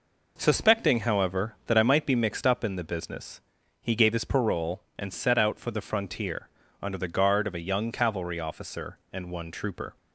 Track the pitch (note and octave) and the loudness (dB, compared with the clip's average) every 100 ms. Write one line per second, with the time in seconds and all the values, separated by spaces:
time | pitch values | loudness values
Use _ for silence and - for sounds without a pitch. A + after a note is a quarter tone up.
0 | _ _ _ - - C#3 - A3+ D3+ A#2+ | _ _ _ 0 2 4 4 4 2 2
1 | G#2+ G#2 F#2 F#2+ G#2+ - - A2 A2+ D3+ | 2 2 2 0 -4 -8 2 4 6 4
2 | - B2 A2 - C3 B2 G#2 F#2 E2 E2+ | 2 2 0 0 0 0 -2 -4 -4 -6
3 | - - - - _ _ _ _ - A2+ | -6 -10 -10 -18 _ _ _ _ -4 4
4 | A2+ A2+ - C#3 A2+ F2 E2 F#2+ _ - | 4 4 0 0 2 0 -2 -4 _ -10
5 | G2+ - B2+ A#2+ G#2+ G2+ - G#2 - G#2 | -8 -4 0 2 2 0 -4 -4 -2 -4
6 | G2 - G2+ E2 - _ _ _ G2+ F#2+ | -4 -6 -4 -6 -10 _ _ _ -6 -4
7 | F2+ F2 G2 G2+ G2+ F2 E2+ G2 A2+ - | -2 2 4 4 0 -4 -2 -2 -2 0
8 | A#2+ G2+ F2 E2+ D#2+ - E2+ - D#2+ - | 0 0 -4 -4 -6 -6 -10 -8 -8 -12
9 | _ F#2+ F2+ F2 E2 - G#2 F#2+ G2 _ | _ -10 -6 -6 -8 -4 -6 -4 -10 _
10 | _ | _